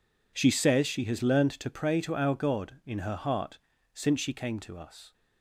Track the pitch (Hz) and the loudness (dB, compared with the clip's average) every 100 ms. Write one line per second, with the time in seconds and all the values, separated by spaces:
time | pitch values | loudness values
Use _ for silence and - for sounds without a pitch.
0 | _ _ _ - 135 - 151 131 147 - | _ _ _ 2 4 4 4 4 2 -2
1 | 113 117 123 135 143 - 120 - 156 165 | -4 0 4 4 4 0 -10 -4 -2 -2
2 | 160 151 139 135 147 117 92 - - 104 | -2 -2 0 0 0 -2 -4 -14 -8 -6
3 | 92 101 143 117 - - _ _ _ - | -4 -6 -2 -2 -4 -12 _ _ _ -2
4 | 147 143 - 135 123 110 - 90 78 - | 0 2 0 -6 -6 -6 -8 -14 -14 -18
5 | - _ _ _ | -20 _ _ _